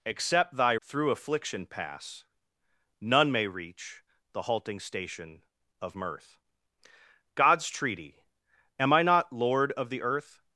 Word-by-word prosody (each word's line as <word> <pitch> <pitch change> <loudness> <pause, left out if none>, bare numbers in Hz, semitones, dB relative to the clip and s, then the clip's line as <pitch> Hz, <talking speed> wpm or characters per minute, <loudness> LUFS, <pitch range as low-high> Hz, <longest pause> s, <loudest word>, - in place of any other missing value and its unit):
Except 170 -5 +1
thy 120 -2 +4
through 145 +1 -2
affliction 145 -10 -4
pass, - - -11 0.8
None 140 +7 +5
may 110 -5 +1
reach 90 -2 -12 0.3
the - - -7
halting 110 -3 -4
station 85 -3 -10 0.4
of - - -10
mirth; - - -10 1.0
God's - - +5
treaty: 70 -1 -6 0.5
Am 135 +2 +3
I 160 - +8
not 175 0 +4
Lord 125 +3 +1
of 130 -2 -6
the 130 -2 -6
earth 140 +4 -4
125 Hz, 125 wpm, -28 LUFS, 100-145 Hz, 1.0 s, I